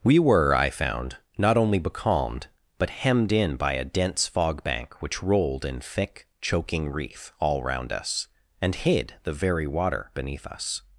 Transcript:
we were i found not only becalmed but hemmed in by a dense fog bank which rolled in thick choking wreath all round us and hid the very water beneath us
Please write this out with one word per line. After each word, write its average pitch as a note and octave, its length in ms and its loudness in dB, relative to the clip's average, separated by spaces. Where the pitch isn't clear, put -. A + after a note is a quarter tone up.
we C3+ 140 6
were F#2 380 6
i C2 160 2
found B1+ 460 -4
not G#2+ 200 4
only A2 200 4
becalmed D#2+ 720 -2
but F#3 100 0
hemmed B2 420 2
in G2+ 240 2
by C#2 180 -2
a C2 120 -4
dense F#2 420 0
fog D#2+ 360 0
bank - 380 -6
which - 200 -6
rolled F2+ 420 0
in C2 160 -6
thick - 480 -6
choking E2 480 -2
wreath C#2+ 500 -8
all D2 220 0
round B1+ 320 -4
us - 340 -6
and F#2 140 0
hid - 400 0
the D#2+ 100 -4
very E2 340 0
water E2+ 460 -2
beneath C#2 320 -6
us - 380 -8